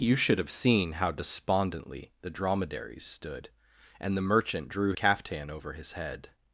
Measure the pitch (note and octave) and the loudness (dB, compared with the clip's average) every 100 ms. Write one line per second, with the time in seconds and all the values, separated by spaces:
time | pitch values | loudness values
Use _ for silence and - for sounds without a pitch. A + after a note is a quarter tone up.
0 | A#2 C3 - G#2+ F2 - B2+ A2 F2 D#2+ | 4 4 4 2 2 2 6 4 2 0
1 | F2+ E2 D#2+ - - F#2+ F#2+ E2+ - C2+ | -2 0 0 0 2 2 2 -2 -8 -12
2 | - _ F2+ D#2+ F#2+ G2 E2+ D2 A1 - | -12 _ -10 -4 0 0 0 -6 -10 -8
3 | - - D#2 C#2 - _ _ _ - - | -6 -6 -8 -10 -12 _ _ _ -20 -8
4 | G2 G2 F#2+ A2 - F2+ C2+ G2 G2+ F#2 | -2 0 4 4 4 -6 -4 0 0 4
5 | G#2 G2+ - D#2 D2 D2+ D2+ D2 D2+ F2 | 2 2 -2 -8 -8 -10 -10 -8 -8 -6
6 | D#2 - - _ _ | -8 -8 -14 _ _